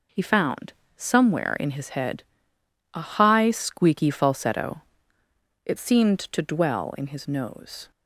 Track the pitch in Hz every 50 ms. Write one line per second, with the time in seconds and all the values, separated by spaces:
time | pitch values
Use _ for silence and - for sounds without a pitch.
0 | _ _ _ - 185 - 220 208 170 135 - - - - _ _ _ _ _ _
1 | - - - 247 254 233 170 - - - - - - 147 131 143 139 - - 143
2 | 131 123 - - _ _ _ _ _ _ _ _ _ _ _ _ _ _ - 170
3 | 160 - - - 208 208 220 220 220 226 226 - - - - - 180 165 147 -
4 | 160 147 - - 143 139 135 - - 117 - - - - - 156 _ _ _ _
5 | _ _ _ _ _ _ _ _ _ _ _ _ _ - - - - - 247 240
6 | 226 208 196 185 - - - - 156 - 156 156 175 147 120 98 80 - - -
7 | 139 139 143 143 - - 143 139 127 104 - - - - - - - _ _ _
8 | _